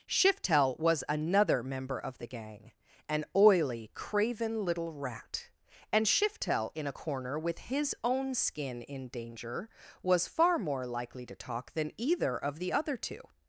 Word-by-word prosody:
Shiftel 155 - +4
was 165 -3 +3
another 160 - +3
member 130 0 -4
of 130 - -7
the 120 - -9
gang, 110 -4 -12 0.3
an 150 0 -1
oily, 160 - +6
craven 220 0 -1
little 170 -1 -1
rat, 140 -6 -7 0.4
and 215 +1 +4
Shiftel 410 - +2
in 155 -2 -4
a 140 - -3
corner 135 -1 -4
with 170 +2 -2
his 280 +3 -1
own 260 +2 +1
skin 135 - -1
in 130 0 -9
danger 120 - -7 0.3
was 180 -1 +3
far 340 +1 +4
more 140 - -2
likely 120 +1 -6
to - - -12
talk 120 0 -7
than 155 -1 -2
either 240 - +1
of 145 +3 -4
the 180 - -2
other 290 -3 0
two - - -6
155 Hz, 155 wpm, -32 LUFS, 130-215 Hz, 0.4 s, oily